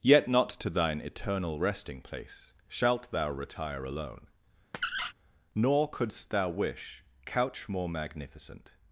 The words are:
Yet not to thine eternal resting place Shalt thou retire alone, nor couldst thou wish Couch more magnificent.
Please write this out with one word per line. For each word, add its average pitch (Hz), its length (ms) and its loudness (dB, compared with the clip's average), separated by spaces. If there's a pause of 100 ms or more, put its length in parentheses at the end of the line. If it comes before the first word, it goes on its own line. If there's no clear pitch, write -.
Yet 135 240 10
not 127 220 4 (120)
to 95 100 -2
thine 80 300 2
eternal 82 580 -2
resting 80 420 -2
place - 520 -12 (140)
Shalt 123 440 0
thou 78 180 0
retire 69 540 -6
alone, 67 440 -8 (1300)
nor 143 340 2
couldst - 400 -6
thou 95 220 0
wish - 540 -4 (200)
Couch - 460 -4
more 92 180 -2
magnificent. 78 840 -8 (200)